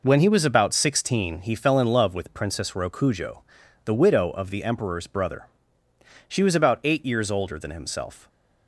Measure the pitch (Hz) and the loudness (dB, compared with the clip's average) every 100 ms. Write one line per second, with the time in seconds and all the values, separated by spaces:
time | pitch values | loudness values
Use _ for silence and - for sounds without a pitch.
0 | 131 143 190 208 151 117 101 - 151 - | 4 4 6 4 4 4 2 2 0 -2
1 | - 120 90 82 98 110 139 135 120 123 | -2 -2 -2 -6 -6 -2 2 2 2 2
2 | 101 87 85 - 104 - 98 98 90 - | 2 -2 -10 -6 -6 -4 -6 -6 -6 -2
3 | 139 92 73 - _ - - _ - 110 | -2 -2 -8 -12 _ -20 -20 _ -4 2
4 | 190 131 87 - 95 101 113 117 104 85 | 4 4 0 -4 -6 -6 -4 -4 -4 -6
5 | - 98 92 - - _ _ _ _ _ | -6 -4 -4 -6 -16 _ _ _ _ _
6 | _ - _ - 196 165 147 113 147 160 | _ -20 _ 0 2 4 4 2 0 -2
7 | 131 117 104 101 95 78 76 80 - - | -2 -2 -2 -2 -4 -8 -10 -10 -8 -8
8 | - - _ _ _ _ | -10 -14 _ _ _ _